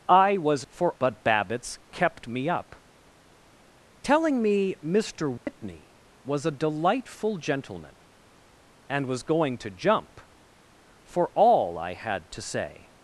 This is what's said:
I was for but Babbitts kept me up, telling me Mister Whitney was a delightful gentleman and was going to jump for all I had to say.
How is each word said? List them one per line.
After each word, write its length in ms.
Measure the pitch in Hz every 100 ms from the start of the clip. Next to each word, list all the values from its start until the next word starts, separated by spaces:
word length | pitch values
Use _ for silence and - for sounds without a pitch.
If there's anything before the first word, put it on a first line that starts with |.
| -
I 300 | 185 196 196
was 300 | 147 143 -
for 280 | - 175 -
but 240 | 131 107
Babbitts 540 | 123 107 98 120 - - -
kept 360 | - 170 - 120
me 220 | 123 143
up, 260 | 165 - - - - - _ _ - - - - _ _ _
telling 400 | - 294 330 262
me 340 | 214 202 190 -
Mister 480 | 151 202 - - 151
Whitney 680 | 120 - - 104 82 - - - -
was 220 | 127 143
a 80 | 156
delightful 840 | 139 156 151 170 254 - - 214 196
gentleman 600 | 147 139 131 90 76 - - - - - - - - _ -
and 180 | 139 127
was 160 | 127
going 340 | - 160 147 120
to 120 | 107
jump 500 | 92 170 214 - - - - - _ _ - _ -
for 280 | - 175 170
all 420 | - 220 196 95 85
I 180 | 85
had 360 | 90 113 95 -
to 100 | -
say. 500 | - 120 80 73 - -